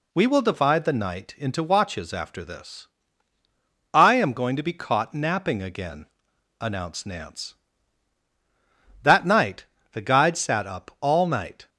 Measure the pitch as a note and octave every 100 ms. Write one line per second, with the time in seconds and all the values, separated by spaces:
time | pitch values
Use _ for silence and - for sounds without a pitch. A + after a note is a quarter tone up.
0 | _ E3 A#3+ C#4+ A3+ - C#3 D#3+ D#3+ C3
1 | G2 F2 - - C#3 C#3+ D#3+ G3 G#3 -
2 | F2 F#2 E2 - E2+ D#2+ - - - _
3 | _ _ _ _ _ _ _ _ _ D3+
4 | F#3 B3+ F3 A#2+ B2 C3+ D3+ - - A2+
5 | A2+ D3+ D#3 F#3+ F#3+ A2 F#2+ F2+ F2+ D2+
6 | - _ _ _ _ _ A2+ G2 F2 -
7 | G#2 F2 D2+ - - _ _ _ _ _
8 | _ _ _ _ _ _ _ _ _ -
9 | C#3+ F#3 F3 G#3+ G#2+ F#2 - _ _ A2+
10 | G2 C3 E3 - - A2+ F#2+ F#2 - _
11 | C#3 D#3+ F3+ B2 E2 - -